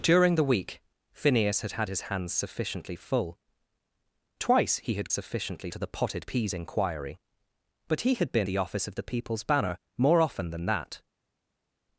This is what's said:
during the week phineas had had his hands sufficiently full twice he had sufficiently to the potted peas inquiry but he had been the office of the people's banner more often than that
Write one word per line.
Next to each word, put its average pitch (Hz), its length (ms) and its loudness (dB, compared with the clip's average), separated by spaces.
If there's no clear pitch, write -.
during 180 320 6
the 160 100 4
week 120 380 0
phineas 110 480 2
had 104 120 -4
had 110 140 -2
his 95 140 -4
hands 92 320 -4
sufficiently - 640 -6
full 90 420 -2
twice - 400 4
he - 160 -2
had 95 160 -4
sufficiently - 640 -4
to 90 100 -8
the 92 140 -4
potted - 340 -2
peas 110 280 -2
inquiry 82 680 -4
but 156 120 0
he 262 120 2
had - 180 -2
been 104 160 2
the 95 120 0
office 95 300 -2
of 95 80 -10
the 104 80 -4
people's 117 400 -4
banner 135 340 0
more 160 240 6
often 92 280 0
than 82 160 -6
that 98 360 -4